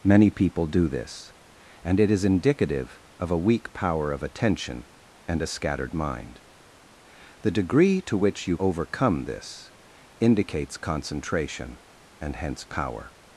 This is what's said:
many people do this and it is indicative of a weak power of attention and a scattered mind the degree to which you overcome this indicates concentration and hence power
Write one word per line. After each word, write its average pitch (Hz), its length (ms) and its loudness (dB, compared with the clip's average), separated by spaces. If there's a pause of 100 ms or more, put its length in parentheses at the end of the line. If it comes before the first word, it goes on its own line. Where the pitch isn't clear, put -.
many 101 280 8
people 85 340 0
do 82 220 2
this - 440 -8 (520)
and 92 160 2
it 104 100 6
is 101 160 2
indicative 90 760 0 (180)
of 87 100 -4
a 87 80 0
weak 107 340 0
power 80 400 -2
of 73 120 -6
attention 73 640 -4 (400)
and 82 140 -2
a 78 60 -4
scattered 67 460 -6
mind 64 480 -6 (1000)
the 104 100 0
degree 131 500 2
to - 140 -4
which 95 320 0
you 87 100 2
overcome 85 680 0
this - 460 -12 (500)
indicates 101 560 2
concentration 73 1040 -6 (400)
and 71 160 -6
hence 71 280 -8
power 62 500 -8 (220)